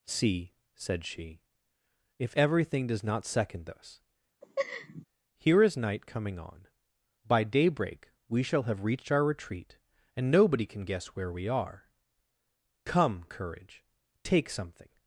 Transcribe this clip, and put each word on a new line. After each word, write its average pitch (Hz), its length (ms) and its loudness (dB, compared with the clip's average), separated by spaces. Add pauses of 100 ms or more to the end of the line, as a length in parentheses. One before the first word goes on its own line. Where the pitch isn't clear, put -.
"See," 92 500 -2 (180)
said 90 320 -6
she, 80 380 -12 (720)
"if - 180 -6
everything 147 520 2
does 110 160 -2
not 107 200 -2
second 92 460 -2
us! - 320 -20 (1300)
Here 175 260 6
is 214 140 4
night 107 300 -2
coming 101 340 -6
on; 82 300 -16 (560)
by 113 180 4
daybreak 117 680 0 (180)
we 123 140 2
shall 139 200 0
have 101 200 -4
reached 120 280 -2
our 147 120 4
retreat, 123 560 -6 (360)
and 127 140 -2
nobody 156 380 4
can 98 180 -10
guess 92 220 -4
where 92 240 -8
we 90 160 -6
are. 120 420 -4 (960)
Come, 120 380 2
courage! 90 600 -12 (380)
take 165 280 0
something." - 400 -10 (160)